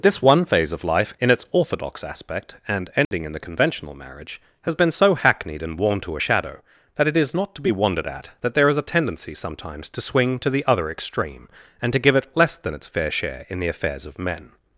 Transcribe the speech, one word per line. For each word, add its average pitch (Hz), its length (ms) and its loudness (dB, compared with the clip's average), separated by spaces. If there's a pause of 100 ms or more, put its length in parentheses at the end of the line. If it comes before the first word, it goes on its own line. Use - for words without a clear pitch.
This - 200 4
one 143 240 8
phase 80 280 2
of 80 100 -8
life 87 360 0
in 123 100 2
its 123 220 4
orthodox - 520 -2
aspect, - 520 -10 (120)
and 95 280 -2
ending 107 280 0
in 78 100 -8
the 78 60 -6
conventional 87 540 -2
marriage, 135 480 -16 (220)
has 170 100 -2
been 170 160 2
so 196 240 4
hackneyed 85 480 0
and 80 160 -6
worn 101 240 2
to 80 160 -6
a 73 40 -6
shadow, 78 400 -2 (360)
that 151 140 2
it 151 80 -2
is 151 180 0
not 190 200 -2
to - 60 -14
be 120 120 0
wondered 92 340 0
at 69 220 -10 (100)
that 123 160 -4
there 143 140 6
is 143 80 2
a 147 60 -2
tendency 110 520 -2
sometimes 78 540 -10
to - 120 -6
swing 127 380 0
to 139 100 -2
the 139 180 -2
other 90 220 2
extreme, 76 600 -6 (320)
and 120 100 0
to 135 80 0
give 131 160 4
it 131 200 2
less 165 220 2
than 82 160 -6
its 73 140 -12
fair 78 240 -2
share 65 380 -6
in 90 100 -6
the 87 80 0
affairs 76 380 -4
of 76 120 -14
men. 87 340 -6 (260)